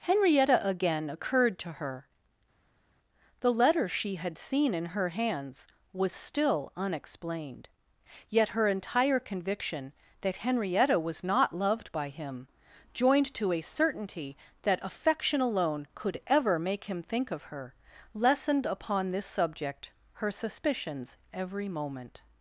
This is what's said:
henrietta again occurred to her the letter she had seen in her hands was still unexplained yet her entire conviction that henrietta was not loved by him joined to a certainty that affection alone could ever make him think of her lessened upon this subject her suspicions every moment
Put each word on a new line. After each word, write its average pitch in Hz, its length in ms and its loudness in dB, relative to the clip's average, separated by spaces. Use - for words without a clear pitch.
henrietta 294 600 6
again 165 440 0
occurred 240 480 2
to 170 140 -8
her 135 360 -6
the 247 140 2
letter 254 340 4
she 196 280 -4
had 165 200 -6
seen 277 380 0
in 170 180 -4
her 185 160 0
hands 165 580 -4
was 185 180 0
still 226 640 -2
unexplained 165 960 -6
yet 214 220 2
her 220 180 2
entire 247 500 2
conviction 175 760 -6
that - 240 -4
henrietta 226 560 2
was 160 240 -6
not 208 300 2
loved 202 360 -2
by 147 200 -4
him 139 380 -10
joined 269 400 4
to 190 220 0
a 165 80 -2
certainty 185 720 -4
that 190 200 2
affection 294 560 0
alone 175 540 0
could - 320 -4
ever 247 320 4
make 185 260 -2
him 175 180 -4
think 247 280 -4
of 151 140 -6
her 135 300 -10
lessened 269 540 2
upon 190 440 -2
this 190 160 -2
subject 156 680 -2
her 208 180 -4
suspicions 196 840 -4
every 190 380 -6
moment 139 540 -8